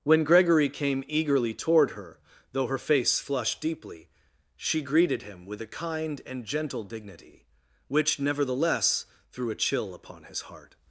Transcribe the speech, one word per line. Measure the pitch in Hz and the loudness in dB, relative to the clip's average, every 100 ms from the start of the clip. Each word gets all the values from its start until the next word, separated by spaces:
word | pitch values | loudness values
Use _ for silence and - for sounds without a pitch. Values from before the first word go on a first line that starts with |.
When | 143 160 | 4 4
Gregory | 151 175 180 160 143 | 8 6 8 4 4
came | - 143 135 135 | 0 -2 -2 -2
eagerly | 151 151 139 117 | -2 2 2 2
toward | 110 - 165 139 | -2 4 4 4
her, | 107 87 - _ - _ | 0 -14 -16 _ -20 _
though | 131 | -4
her | 120 135 | -2 -2
face | - 143 113 - | 2 2 2 -2
flushed | - 139 110 - | -2 -2 -2 -4
deeply, | 156 156 104 82 80 _ _ _ _ _ | -4 -6 -10 -14 -18 _ _ _ _ _
she | - 160 | -4 -4
greeted | 135 151 170 123 | 2 2 4 0
him | 104 92 | -4 -14
with | 90 104 | -10 -8
a | 110 | -8
kind | - 165 156 160 143 | -6 -6 -4 -4 -6
and | - 131 | -8 -10
gentle | 110 147 156 127 | -4 -4 -4 -6
dignity, | 98 113 104 85 - - _ _ _ _ _ | -6 -10 -10 -16 -20 -20 _ _ _ _ _
which, | 147 143 - | 0 2 0
nevertheless, | 143 143 131 127 165 127 - - - _ _ | -2 0 0 2 0 2 0 -2 -8 _ _
threw | - 117 | -6 -4
a | |
chill | 104 - 131 101 | -2 -2 -2 -4
upon | 90 - 85 | -10 -14 -18
his | 80 78 | -12 -12
heart. | - 80 71 _ _ | -12 -16 -18 _ _